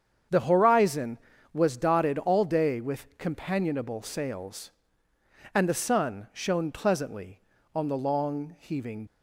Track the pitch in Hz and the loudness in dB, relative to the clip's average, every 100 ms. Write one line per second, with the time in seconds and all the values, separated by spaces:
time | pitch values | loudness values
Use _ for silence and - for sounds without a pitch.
0 | _ _ _ 175 135 180 220 233 202 143 | _ _ _ 0 4 6 6 6 4 0
1 | 120 117 _ _ _ 147 165 123 160 165 | -6 -8 _ _ _ 0 0 2 2 2
2 | 156 143 - 190 185 160 156 120 123 135 | 2 0 2 2 4 2 2 0 -4 -8
3 | - - 180 147 - 190 175 139 120 110 | -10 -8 -6 -6 -4 -2 0 -2 -4 -8
4 | - - 139 98 95 - - _ _ _ | -8 -6 -6 -6 -10 -12 -18 _ _ _
5 | _ _ _ _ - 202 180 165 - 233 | _ _ _ _ -4 0 2 0 0 0
6 | 143 101 110 - - 175 160 - 208 170 | 0 -6 -14 -8 -2 0 -2 0 0 0
7 | 135 107 92 95 _ _ _ 156 151 135 | -2 -8 -12 -18 _ _ _ -4 -2 -2
8 | 139 143 147 147 147 175 - 151 120 110 | 0 0 -2 -4 -8 -14 -8 -6 -6 -10
9 | 110 _ | -12 _